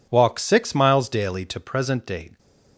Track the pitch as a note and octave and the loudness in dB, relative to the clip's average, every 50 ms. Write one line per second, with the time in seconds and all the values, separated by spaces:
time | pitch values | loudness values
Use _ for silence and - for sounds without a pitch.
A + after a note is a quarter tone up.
0 | _ _ A#2 A#2+ A#2+ A2+ - - - - G3+ A#3 A3+ - - C#3+ C3+ C3+ C3+ C#3 | _ _ 4 4 4 4 2 -6 -2 0 0 0 0 0 0 2 4 4 4 2
1 | B2+ - - A2 G2+ F#2+ F#2 F#2+ F#2+ F2+ - - - - - C3 C3 B2+ C3+ A#2+ | 0 -2 -4 -4 -4 -2 -4 -6 -8 -8 -12 -14 -12 -6 -6 -4 -4 -2 -4 -6
2 | - - F#2+ E2 D#2 - - _ _ _ _ _ _ _ _ | -4 -8 -10 -10 -10 -16 -20 _ _ _ _ _ _ _ _